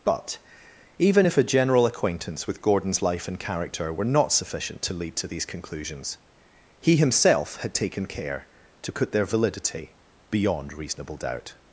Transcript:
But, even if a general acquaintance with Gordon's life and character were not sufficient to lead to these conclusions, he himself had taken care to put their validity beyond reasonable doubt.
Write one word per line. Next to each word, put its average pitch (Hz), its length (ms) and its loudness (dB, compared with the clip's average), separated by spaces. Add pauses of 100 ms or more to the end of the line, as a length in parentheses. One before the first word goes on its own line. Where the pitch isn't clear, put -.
But, - 360 -2 (580)
even 196 300 6
if 131 120 4
a 139 60 6
general 131 440 4
acquaintance 87 600 -2
with - 140 -6
Gordon's 98 420 2
life 87 240 0
and 92 120 -8
character 85 540 -4
were 95 120 -2
not 131 280 2
sufficient - 500 -4
to - 100 -4
lead 85 240 -6
to - 100 -4
these 85 180 -6
conclusions, 78 720 -10 (640)
he 165 160 6
himself 135 600 4
had - 180 -8
taken 98 300 -4
care 71 420 -8 (340)
to - 120 -8
put - 200 -2
their 104 120 2
validity - 720 -2 (340)
beyond 87 420 0
reasonable 73 440 -10
doubt. - 380 -8 (180)